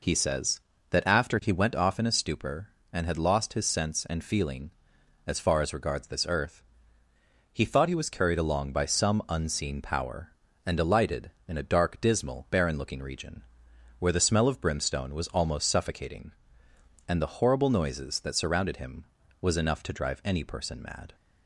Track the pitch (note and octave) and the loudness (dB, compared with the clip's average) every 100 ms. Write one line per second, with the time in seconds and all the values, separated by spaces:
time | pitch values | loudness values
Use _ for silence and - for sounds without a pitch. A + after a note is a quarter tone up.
0 | - D#2+ - C2+ - - _ _ _ F2+ | 2 2 0 0 -2 -4 _ _ _ 0
1 | F#2 G#2+ B2 A2 - F2 G#2+ - F2+ - | 4 4 4 0 0 2 2 2 0 2
2 | A#2 A2 - D2+ C#2+ D2 G2 _ _ F2+ | -2 0 -2 -6 -6 -8 -12 _ _ -4
3 | E2+ D#2+ D#2+ G#2+ - A2 - - D#2+ - | -2 0 2 2 0 -2 0 0 -2 -4
4 | - E2 - G#2+ D#2 C2+ D2+ _ _ _ | -4 -6 0 0 0 -4 -12 _ _ _
5 | _ _ - C#2+ - D#2+ D2 D2+ D2 C#2+ | _ _ -6 0 2 2 2 -2 -4 -4
6 | - C2+ D2+ E2+ C#2+ - _ _ _ _ | -6 -4 -2 -2 -2 -10 _ _ _ _
7 | _ _ _ _ _ - G#2+ C#3 E3+ F3 | _ _ _ _ _ -2 2 4 4 0
8 | D3+ - F2+ E2+ D#2 C#2+ C#2 C#2 C#2+ - | -4 0 2 2 2 0 0 -2 0 2
9 | G#2 G#2+ - E2 D#2+ - C#2+ C#2+ - C#2 | 2 0 0 -2 -2 -4 -4 -6 -4 -4
10 | B1+ - F2+ _ _ _ - E2 E2 A2 | -4 -8 -14 _ _ _ -2 0 4 4
11 | G#2+ - - _ - D#2 C2+ F2 F2 - | 2 -2 -8 _ -8 -8 2 2 2 2
12 | A2+ A2 C2+ B1+ - F#2+ F2 D2+ C2+ C2+ | 0 0 -4 -10 -2 2 2 0 -6 -8
13 | C2+ C2+ - - - - - - - - | -10 -12 -12 -16 -20 -20 -20 -20 -20 0
14 | F2+ F2 - A2 B2 C3 E2+ D2 - C#2+ | 2 4 4 6 4 2 0 0 -2 -4
15 | C2 D2 E2+ F2+ E2 D2+ - F#2 - - | -4 -6 -2 2 2 0 2 0 0 -8
16 | - - E2 _ _ - - - _ _ | -10 -12 -16 _ _ -20 -20 -20 _ _
17 | - F2 D2+ - A#2+ C3 C#3 A2 D2 C#2 | -2 0 0 2 2 4 4 2 0 -4
18 | B1+ - - - E2 E2+ F#2 - C2 - | -8 -6 -4 -2 0 0 0 -4 -10 -12
19 | - _ _ _ F#2 E2 D#2 D2+ - - | -18 _ _ _ 0 2 2 0 -4 -4
20 | C2 C2+ G2+ F2+ C2+ - - B1+ - - | -4 -2 0 0 -2 -8 -8 -10 -12 -14
21 | - _ _ _ | -16 _ _ _